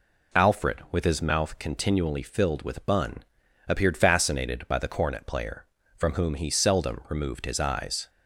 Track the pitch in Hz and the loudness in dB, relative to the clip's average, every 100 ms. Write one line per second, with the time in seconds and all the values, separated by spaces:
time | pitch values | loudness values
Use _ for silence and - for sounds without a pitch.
0 | _ _ _ 92 98 - 69 - - 90 | _ _ _ 4 4 4 -2 -2 -4 0
1 | 87 78 78 78 78 - 82 73 - 98 | 0 0 0 0 0 -6 -8 -4 0 2
2 | 80 71 - - 92 73 - - - 101 | 2 -2 -6 0 0 0 -6 -6 0 0
3 | 64 - - _ _ _ - 90 95 85 | 0 -8 -18 _ _ _ -4 2 2 6
4 | 90 87 - 71 62 62 - 64 - - | 4 4 2 -2 -4 -6 -2 -2 -2 -2
5 | 78 57 - 65 55 - _ _ _ _ | -4 -4 -6 -6 -6 -10 _ _ _ _
6 | 82 87 85 71 78 - 104 95 69 57 | -2 0 -2 -2 -2 2 2 2 0 -8
7 | - 76 71 - 69 - 71 64 50 - | -6 -4 -4 -6 -6 -2 -2 -2 -4 -8
8 | - _ | -8 _